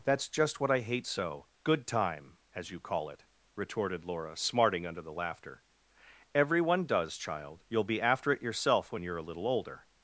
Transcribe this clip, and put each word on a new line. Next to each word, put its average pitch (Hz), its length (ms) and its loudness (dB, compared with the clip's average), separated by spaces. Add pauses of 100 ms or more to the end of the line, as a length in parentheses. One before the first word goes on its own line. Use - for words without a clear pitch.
"That's 139 240 0
just 151 320 2
what 135 120 2
I 131 80 6
hate 120 280 -2
so 80 420 -4 (160)
good 156 220 2
time, 80 520 -2 (180)
as 90 160 -6
you 87 80 -8
call 78 300 -2
it," - 160 -14 (300)
retorted 92 500 -2
Laura, 82 320 -6
smarting 101 480 4
under 85 160 -8
the 80 100 -12
laughter. 80 520 -8 (720)
"Everyone 165 520 4
does, 90 320 0
child. 76 500 -8
You'll 110 160 2
be 104 180 0
after 131 300 2
it - 100 0
yourself 117 500 2
when 95 120 -6
you're 87 140 -4
a 82 40 -4
little 85 240 -8
older." 101 400 -2 (180)